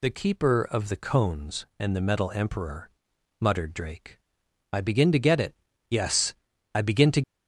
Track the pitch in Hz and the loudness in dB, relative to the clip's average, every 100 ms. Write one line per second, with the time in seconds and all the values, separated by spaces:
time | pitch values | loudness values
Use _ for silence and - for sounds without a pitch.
0 | 131 - 196 196 143 120 - 117 104 101 | -4 -2 -4 2 2 2 2 -4 -2 -6
1 | - 135 101 76 73 - - _ 101 95 | 0 2 2 -2 -8 -12 -14 _ -2 0
2 | 95 104 92 104 107 - 82 76 - _ | 0 0 -2 -2 -4 -4 -8 -10 -16 _
3 | _ _ _ _ 110 92 80 82 80 82 | _ _ _ _ 0 0 -4 -8 -10 -12
4 | - - _ _ _ _ _ 98 101 107 | -18 -20 _ _ _ _ _ -4 0 2
5 | 165 151 139 160 98 _ _ _ _ 113 | 4 4 4 2 0 _ _ _ _ -2
6 | 92 - - - _ _ _ 107 107 104 | 0 -2 -4 -8 _ _ _ -2 0 4
7 | 147 147 131 _ | 4 4 -4 _